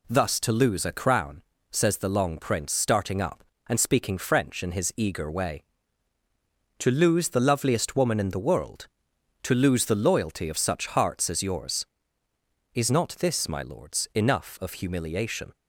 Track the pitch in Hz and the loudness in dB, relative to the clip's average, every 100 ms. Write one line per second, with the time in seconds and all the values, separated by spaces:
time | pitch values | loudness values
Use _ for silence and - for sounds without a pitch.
0 | - 123 113 - - 113 131 90 90 - | 2 2 2 0 0 2 2 2 -4 0
1 | - 123 71 73 _ _ _ - 107 - | 2 2 0 -12 _ _ _ 0 0 0
2 | 98 101 92 80 - 92 71 - - 110 | 0 0 0 -4 -4 -4 -2 -2 2 2
3 | - 95 92 - _ _ - 117 - 131 | 2 -4 -4 -6 _ _ -4 -2 2 2
4 | - 95 - 151 76 - 90 90 90 - | 0 -6 2 0 0 -6 -4 -4 -4 -2
5 | 107 87 76 87 90 73 _ _ _ _ | -2 -2 -6 -4 -4 -6 _ _ _ _
6 | _ _ _ _ _ _ _ _ 131 131 | _ _ _ _ _ _ _ _ 0 4
7 | 170 165 165 123 135 143 135 113 - 135 | 4 4 2 2 4 4 2 0 0 0
8 | 123 107 98 92 123 175 76 - - _ | 2 2 -2 -2 0 -2 -2 -12 -20 _
9 | _ _ _ _ - 123 139 123 - 104 | _ _ _ _ 0 4 4 4 2 2
10 | 131 175 80 - 82 78 - 90 - 143 | 4 2 -2 -6 -6 -2 -2 -2 -2 0
11 | 95 - - 85 95 85 60 - - _ | 0 0 -4 -2 -2 -4 -4 -6 -8 _
12 | _ _ _ _ _ _ _ 127 117 143 | _ _ _ _ _ _ _ -2 2 2
13 | - - 175 - - 73 65 60 60 - | 0 -2 -2 -2 -4 -4 -6 -12 -8 -6
14 | - 107 110 107 - - 95 - 92 87 | -2 0 2 0 -4 -10 -10 -6 -4 -4
15 | 80 85 113 - - _ | -4 -4 -4 -6 -10 _